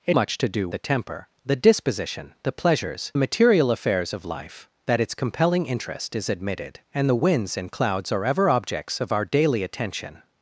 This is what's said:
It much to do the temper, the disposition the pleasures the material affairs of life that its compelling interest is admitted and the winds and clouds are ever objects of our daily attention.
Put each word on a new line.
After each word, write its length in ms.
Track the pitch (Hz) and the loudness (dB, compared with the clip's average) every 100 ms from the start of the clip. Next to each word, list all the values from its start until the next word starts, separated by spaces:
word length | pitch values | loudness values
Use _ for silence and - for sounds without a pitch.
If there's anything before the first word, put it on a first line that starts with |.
It 120 | - | 4
much 260 | 160 104 - | 4 4 0
to 120 | 113 | 0
do 200 | 98 92 | 0 -2
the 80 | 98 | -4
temper, 520 | - 135 - 82 - _ | -2 -2 -2 -12 -12 _
the 100 | 131 | -4
disposition 760 | 135 214 214 - 98 87 - 73 _ | 4 6 6 0 -2 -6 -8 -12 _
the 80 | 139 | -6
pleasures 640 | - 175 156 92 69 - | 0 2 2 -2 -8 -4
the 60 | 139 | 0
material 520 | 135 - 233 196 131 | 0 4 6 6 4
affairs 420 | 113 120 92 87 | 2 2 0 0
of 120 | 101 | -6
life 440 | 85 82 82 - - _ - | -6 -8 -10 -18 -20 _ -2
that 140 | 117 | 0
its 140 | 110 | 0
compelling 520 | - 123 - 165 180 131 | -2 -4 2 2 2 0
interest 480 | 123 - - - | -4 -6 -10 -6
is 140 | 113 98 | -6 -4
admitted 520 | 92 98 92 - - _ | -4 -4 -6 -8 -14 _
and 160 | 143 139 | -2 2
the 140 | 120 | 2
winds 320 | 170 151 98 | 4 2 0
and 160 | - 90 | -6 -8
clouds 400 | - 117 98 98 | -2 0 0 -2
are 140 | 104 | -2
ever 240 | 110 143 190 | 0 2 2
objects 520 | 123 - - - - | 2 0 -8 -6 -6
of 120 | 113 | -2
our 140 | 104 104 | -2 2
daily 360 | 143 156 117 | 2 2 2
attention. 600 | 92 - 110 - 73 76 _ _ | -2 -4 -6 -6 -12 -16 _ _